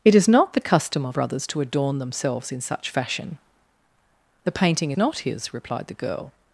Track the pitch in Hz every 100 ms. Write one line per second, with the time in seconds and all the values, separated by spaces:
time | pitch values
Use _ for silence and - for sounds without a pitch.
0 | 220 208 202 240 381 - - 160 - 151
1 | 131 139 127 135 - 156 131 147 139 139
2 | 127 - 143 123 - 127 - - - -
3 | 127 - - 147 _ _ _ _ _ _
4 | _ _ _ _ - - 180 160 156 139
5 | 247 - 131 113 - 117 - 120 - -
6 | 127 82 135 _ _